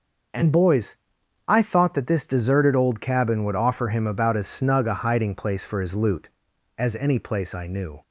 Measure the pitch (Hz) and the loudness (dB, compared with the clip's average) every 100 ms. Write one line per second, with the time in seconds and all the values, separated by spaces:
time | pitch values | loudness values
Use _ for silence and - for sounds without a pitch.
0 | _ _ _ 113 165 160 180 135 104 - | _ _ _ 0 2 4 4 4 0 -14
1 | _ _ _ _ - 220 220 185 175 147 | _ _ _ _ 2 2 4 2 2 0
2 | 127 165 - 131 113 139 143 131 127 113 | 0 -2 2 0 2 4 4 4 0 0
3 | - 127 117 110 104 98 120 - 117 113 | -2 0 0 0 0 0 0 0 -2 -2
4 | 110 104 117 107 98 - 131 135 113 98 | -2 0 0 0 -2 -2 0 0 0 -2
5 | 117 120 107 92 107 98 - 101 92 98 | -2 0 -2 -4 -4 -4 -4 -4 -4 -2
6 | 110 87 - _ _ _ _ - 123 110 | 0 -2 -6 _ _ _ _ -6 -4 -2
7 | 143 123 - 104 92 90 87 98 87 73 | -2 -2 -2 -4 -4 -6 -6 -6 -6 -10
8 | _ | _